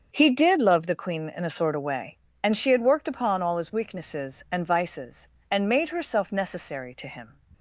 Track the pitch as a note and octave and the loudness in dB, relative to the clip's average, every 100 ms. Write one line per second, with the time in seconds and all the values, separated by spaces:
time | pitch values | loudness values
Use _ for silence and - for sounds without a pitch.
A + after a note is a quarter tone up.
0 | _ - D4+ B3+ E4 F#4 G#3 E3+ E3 E3 | _ 4 4 6 4 6 6 4 2 -4
1 | - D#3+ D#3 - E3+ - E3 D3 C#3+ C3 | -4 -6 -8 -6 -4 0 0 0 -4 -6
2 | F#2+ _ _ _ G#3 A3 C4+ B3 A#3 D4 | -8 _ _ _ 0 2 4 4 4 2
3 | - C4 A#3 F#3+ F3 E3+ E3 G#3+ A3 F#3 | 0 -4 -2 0 0 -2 -2 -6 -6 -8
4 | D#3 D3+ C3+ - - F3+ E3+ F3 F3 - | -8 -6 -6 -8 -6 -6 0 0 0 -6
5 | A#2+ - - _ _ G3+ G3+ B3+ E4 E4+ | -8 -12 -14 _ _ -2 2 2 0 -4
6 | - A3 F#3+ G3 F#3 F3 - C#3 B2 B2 | 0 0 0 -2 -2 -2 -4 -6 -10 -12
7 | C3+ B2+ A2+ _ _ - | -14 -14 -18 _ _ -20